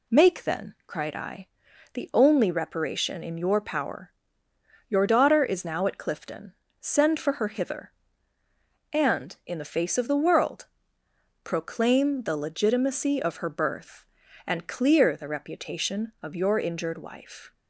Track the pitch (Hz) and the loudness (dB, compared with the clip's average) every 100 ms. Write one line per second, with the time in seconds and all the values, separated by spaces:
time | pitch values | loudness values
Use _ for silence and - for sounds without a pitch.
0 | _ 240 359 - - - - - _ 175 | _ 6 6 4 -4 -4 -6 -16 _ -6
1 | 151 - - - 185 _ _ - - - | -6 -6 -10 -12 -18 _ _ -20 -12 -10
2 | - - 277 302 202 165 156 170 151 - | -2 4 6 6 4 0 -4 -4 -4 -2
3 | - 165 165 165 175 208 208 151 135 - | -4 -6 -8 -4 0 0 -2 -6 -6 -10
4 | 185 _ _ _ _ _ _ _ _ 196 | -14 _ _ _ _ _ _ _ _ 0
5 | 196 226 285 302 285 180 165 160 190 - | 4 6 6 4 2 -2 -4 -2 -2 -2
6 | - 151 - - 180 _ _ _ - - | -6 -6 -10 -16 -16 _ _ _ -2 2
7 | 302 311 - 277 208 - 180 - - _ | 2 2 -2 -2 -4 -4 -6 -6 -12 _
8 | _ _ _ _ _ _ _ _ _ 302 | _ _ _ _ _ _ _ _ _ 0
9 | 277 180 - - - 165 147 165 175 - | 2 0 -4 -16 -8 -8 -4 -2 0 -2
10 | 240 285 320 320 143 - - _ _ _ | 0 2 4 4 2 -6 -20 _ _ _
11 | _ _ _ _ - 165 - - 233 254 | _ _ _ _ -4 -4 -4 -2 2 4
12 | 285 277 220 156 151 165 214 247 269 262 | 2 -2 -4 -4 -4 0 2 2 0 0
13 | 277 285 170 - 170 147 151 - - - | -2 0 -2 -4 -8 -2 -4 -4 -14 -20
14 | _ _ _ - - 170 - - 262 311 | _ _ _ -16 -6 -6 -6 0 4 6
15 | 202 147 147 151 - 160 - 165 - 196 | 4 2 -8 -10 -10 -12 -10 -6 -4 -4
16 | 220 _ 156 170 190 214 175 165 165 165 | -8 _ -10 -4 0 0 -2 -4 -6 -8
17 | 147 - - - - _ | -12 -16 -18 -20 -20 _